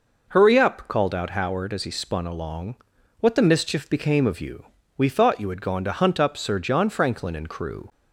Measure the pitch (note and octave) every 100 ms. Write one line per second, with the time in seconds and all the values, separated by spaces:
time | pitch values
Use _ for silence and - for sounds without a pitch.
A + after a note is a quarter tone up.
0 | _ _ _ F#3 G#3+ B3 A#3+ - - A#2
1 | F#2+ F2+ F2+ F#2+ F#2 F#2 F#2+ G2 E2+ -
2 | - F#2+ E2+ E2+ D#2+ D#2+ F#2 B2+ _ _
3 | _ _ A3+ A3+ F#3 D#3+ - D#3 - D3
4 | D3 D3 A#2+ F2+ C#2 - - _ _ -
5 | C3+ - A#3+ - G2+ F2+ - F#2 F#2+ F#2
6 | F#3 F3+ D3 - - G2+ F2+ C#3 G#3 -
7 | D3+ A2 F2+ D#2+ D#2 - E2 G1+ G1+ _
8 | _